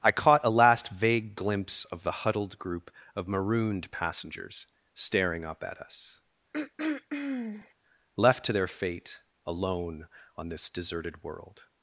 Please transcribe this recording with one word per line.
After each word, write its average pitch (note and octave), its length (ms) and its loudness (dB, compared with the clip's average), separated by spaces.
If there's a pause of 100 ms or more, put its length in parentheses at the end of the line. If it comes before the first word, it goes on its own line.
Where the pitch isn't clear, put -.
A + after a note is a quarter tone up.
I A2 80 8
caught D3 340 6
a A#2+ 40 6
last A#2 400 8
vague A2 460 0
glimpse G2 500 0
of - 160 -12
the - 220 -4
huddled G#2 340 0
group F2 320 -6 (260)
of F#2 120 -4
marooned G2+ 640 0
passengers, - 760 -6 (300)
staring F2 500 0
up D#2+ 180 -8
at F2+ 140 -10
us. - 440 -14 (1900)
Left A#2+ 300 4
to A#2 60 -2
their F#2+ 160 2
fate, - 540 -8 (220)
alone F2 640 -4 (300)
on E2 120 -8
this E2 200 -4
deserted E2+ 540 -6
world. - 420 -12 (160)